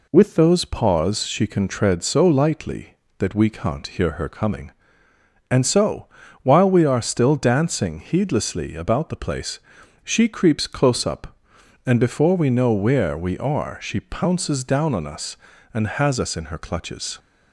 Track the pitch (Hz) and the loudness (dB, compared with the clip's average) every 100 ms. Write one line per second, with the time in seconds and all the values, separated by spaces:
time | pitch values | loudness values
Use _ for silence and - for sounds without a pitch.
0 | _ 160 208 - 165 175 - - 110 85 | _ 4 4 4 4 4 -2 -2 0 2
1 | 85 110 - - 110 - 95 - 104 87 | 0 -2 -6 -4 -2 -2 -4 0 0 0
2 | - 135 180 135 151 151 - 58 - _ | -2 2 2 4 0 -2 -8 -10 -12 _
3 | _ _ 95 101 110 - 92 71 - - | _ _ -2 2 0 0 -6 -6 -10 -2
4 | 85 76 73 - 107 90 71 _ _ _ | -2 -2 -8 -4 -4 -4 -10 _ _ _
5 | _ _ _ _ _ 127 127 196 208 87 | _ _ _ _ _ 0 2 2 2 -2
6 | - - - - 123 151 196 185 151 123 | -12 -20 -20 -6 4 6 6 4 4 2
7 | - - 123 147 123 127 165 - 95 78 | -2 2 2 4 2 2 0 -2 -4 -4
8 | - 175 202 107 - 90 67 80 85 117 | -2 0 2 0 -2 -6 -8 -6 -2 -2
9 | 160 - - 67 - - _ - - _ | -2 -8 -6 -6 -8 -14 _ -20 -20 _
10 | - - 226 - 180 - - - 131 120 | -4 0 0 4 2 2 -4 2 2 2
11 | - 67 - _ _ _ _ _ - 120 | -4 -6 -14 _ _ _ _ _ 0 2
12 | 123 - 156 185 143 123 123 104 104 139 | 2 2 2 2 2 2 2 2 2 2
13 | 87 73 90 90 127 139 67 - - 104 | 0 -2 -4 -4 -4 -4 -6 -10 -8 -8
14 | _ - 175 180 - 143 127 139 160 104 | _ -4 -2 -2 -2 -6 -2 -2 0 -2
15 | 73 - - - - - _ 113 107 - | -6 -10 -14 -14 -20 -20 _ -4 -4 0
16 | 143 123 87 87 76 78 - 85 - - | 0 0 -4 -6 -10 -12 -8 -8 -8 -12
17 | - - _ _ _ | -12 -12 _ _ _